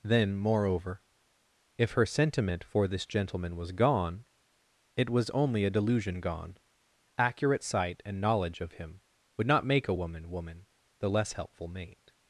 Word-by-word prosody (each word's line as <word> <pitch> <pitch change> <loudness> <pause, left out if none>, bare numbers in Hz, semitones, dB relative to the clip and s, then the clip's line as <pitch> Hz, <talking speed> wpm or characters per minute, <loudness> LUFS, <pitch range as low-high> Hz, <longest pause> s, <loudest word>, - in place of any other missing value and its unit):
Then, 110 -3 +4
moreover, 100 -3 0 0.7
if 115 -1 +2
her 115 - +4
sentiment 110 - +1
for 105 -1 +2
this 95 -1 -4
gentleman 95 -4 -3
was 85 +1 -8
gone, 90 +2 +2 0.7
it 125 0 +1
was 120 -2 +2
only 125 -6 +2
a 100 - +3
delusion 105 -2 +1
gone; 85 +1 -6 0.6
accurate 135 +3 +2
sight 90 -1 -1
and 100 -1 -6
knowledge 95 -6 +1
of 85 0 -8
him 85 +4 -14 0.3
would - - -1
not - - +5
make 135 -3 +3
a 95 - +2
woman 85 -2 -5
woman 85 +1 -10 0.3
the 100 - -1
less 105 +1 +1
helpful 85 - -10
mate. 90 0 -14
100 Hz, 155 wpm, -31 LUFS, 90-110 Hz, 0.7 s, not